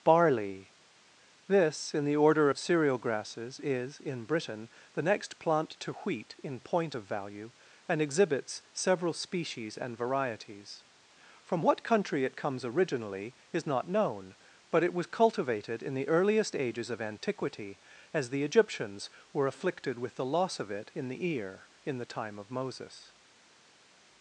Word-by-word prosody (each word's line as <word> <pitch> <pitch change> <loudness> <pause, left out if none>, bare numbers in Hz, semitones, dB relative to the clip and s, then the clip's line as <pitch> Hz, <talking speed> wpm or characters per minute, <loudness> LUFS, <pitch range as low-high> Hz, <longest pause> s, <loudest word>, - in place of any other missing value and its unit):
BARLEY. 110 - +5 0.8
This, 180 -7 +4
in 150 -3 +1
the 145 0 +2
order 150 0 +7
of 135 - +3
cereal 155 -7 +4
grasses, 115 +1 -4
is, 130 -1 -3
in 130 -7 -7
Britain, 115 -6 -3 0.2
the 155 - -1
next 205 +6 +1
plant 160 -1 +1
to - - -5
wheat - - -6
in 125 -4 -8
point 165 -6 -1
of 120 -6 -7
value, 105 +2 -8 0.4
and 170 -3 +2
exhibits 155 +7 +2
several 180 -3 +2
species 140 - -5
and 120 -3 -7
varieties. 120 -5 -4 0.6
From - - -1
what - - +5
country 195 - +2
it 130 - -4
comes 130 -4 -3
originally, 115 - -1 0.2
is 170 -3 -2
not 140 +1 -1
known, 125 - 0 0.3
but 165 -1 +5
it 175 - +2
was 175 -2 -2
cultivated 195 - +2
in 140 - -5
the 135 +1 -2
earliest 205 +5 +4
ages 120 -2 -2
of 115 -1 -5
antiquity, 110 - -5 0.3
as 145 -7 0
the 140 +2 -1
Egyptians 145 - +2 0.2
were 140 -3 +2
afflicted 135 -1 -3
with 125 +1 -7
the - - -3
loss 170 +7 +1
of - - -6
it 105 +1 -8
in 145 -4 -6
the 130 +8 -5
ear, 100 - -4 0.2
in 150 -4 -3
the 120 - -6
time 105 -3 -7
of 105 +4 -14
Moses. 130 -1 -8
135 Hz, 155 wpm, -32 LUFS, 115-165 Hz, 0.8 s, order